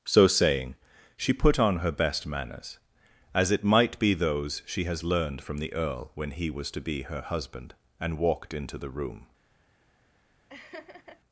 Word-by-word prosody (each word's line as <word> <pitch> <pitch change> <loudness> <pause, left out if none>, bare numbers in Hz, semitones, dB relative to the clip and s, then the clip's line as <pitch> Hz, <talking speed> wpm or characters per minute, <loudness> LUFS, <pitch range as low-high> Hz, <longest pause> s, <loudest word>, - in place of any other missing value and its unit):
So - - +9
saying, 65 -1 +3 0.4
she - - +1
put 140 +2 +4
on 105 -6 +4
her 85 0 -1
best 70 - 0
manners, 70 -4 -8 0.6
as 95 +1 +4
it 105 - +2
might 110 +3 +5
be 105 -3 +4
those 75 -4 -2
she 90 - -3
has 85 -2 -4
learned 85 -6 -1
from 75 -1 -7
the 75 - -5
earl 75 -6 -4
when 75 -1 -6
he 85 0 -4
was 70 -1 -6
to - - -7
be 75 -4 -4
her - - -8
husband, - - -7 0.2
and 85 -1 -3
walked 85 0 -1
into 70 -4 -7
the 70 - -8
room. 70 -2 -8
80 Hz, 165 wpm, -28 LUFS, 70-90 Hz, 0.6 s, So